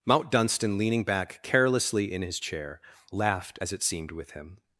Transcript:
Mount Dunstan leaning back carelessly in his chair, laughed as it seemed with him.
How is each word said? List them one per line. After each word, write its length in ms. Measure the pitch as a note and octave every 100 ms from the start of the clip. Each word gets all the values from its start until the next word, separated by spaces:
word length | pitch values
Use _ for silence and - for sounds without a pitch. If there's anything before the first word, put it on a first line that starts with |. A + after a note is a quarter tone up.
Mount 280 | - C#3+ D#3+
Dunstan 480 | B2 A2 - A2 G2+
leaning 240 | A2 A#2
back 400 | G#2 G2 F#2 -
carelessly 680 | - C3 C3 B2+ - G#2+ G2+
in 120 | F#2
his 160 | F2+ -
chair, 420 | - E2 D2 D2 - - _
laughed 480 | G2 G#2+ F#2+ - -
as 100 | F2+
it 100 | G2
seemed 300 | - E2+ D#2
with 200 | D#2+ D2+
him. 260 | D2+ D2+ F#2+ _